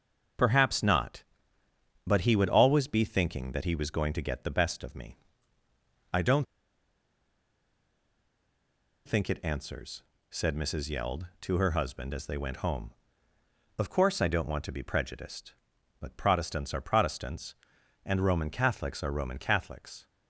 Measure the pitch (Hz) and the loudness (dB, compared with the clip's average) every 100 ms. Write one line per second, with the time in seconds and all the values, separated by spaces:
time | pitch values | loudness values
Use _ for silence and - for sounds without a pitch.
0 | _ _ _ - 117 127 135 - 104 78 | _ _ _ 2 4 6 4 4 4 4
1 | 57 - _ _ _ _ _ _ _ _ | 2 -12 _ _ _ _ _ _ _ _
2 | - 101 98 107 98 104 131 147 139 110 | 2 4 4 4 6 8 8 6 2 0
3 | 107 - 85 - 64 71 87 80 73 82 | 2 2 0 -2 -4 -4 -2 -2 -2 -2
4 | 76 76 67 64 - 76 85 - 67 - | -2 -2 -4 -6 -4 0 0 -2 -10 -12
5 | 57 - _ _ _ _ _ _ _ _ | -14 -16 _ _ _ _ _ _ _ _
6 | _ 90 92 143 143 _ _ _ _ _ | _ 0 2 2 0 _ _ _ _ _
7 | _ _ _ _ _ _ _ _ _ _ | _ _ _ _ _ _ _ _ _ _
8 | _ _ _ _ _ _ _ _ _ _ | _ _ _ _ _ _ _ _ _ _
9 | - 110 95 92 82 71 - 69 - - | -4 -2 0 -2 -2 -4 -6 -12 -12 -16
10 | _ _ _ - 85 73 73 80 71 69 | _ _ _ -2 -2 0 -2 -4 -4 -4
11 | 60 71 90 _ - 90 95 80 69 - | -4 -6 -10 _ -2 0 2 0 -2 -6
12 | 64 71 - 73 69 65 90 67 55 _ | -8 -6 -6 -6 -6 -4 -4 -4 -8 _
13 | _ _ _ _ _ _ _ - 104 - | _ _ _ _ _ _ _ -6 -2 2
14 | 190 - 85 85 67 76 - 69 - - | 2 2 0 0 0 -4 -4 -8 -2 -2
15 | 65 - - - - _ _ _ _ _ | -2 -10 -12 -14 -18 _ _ _ _ _
16 | 69 - 101 87 85 78 71 71 - 110 | -14 0 4 4 2 -4 -4 -8 0 2
17 | 80 - 65 - - - _ _ _ _ | 2 -2 -8 -10 -12 -18 _ _ _ _
18 | - 95 95 87 78 - 127 - 71 - | -2 2 4 2 0 0 0 0 -6 -4
19 | 73 71 65 65 - 101 - 64 - - | -4 -2 -4 -6 -2 -2 -2 -16 -16 -20
20 | _ _ | _ _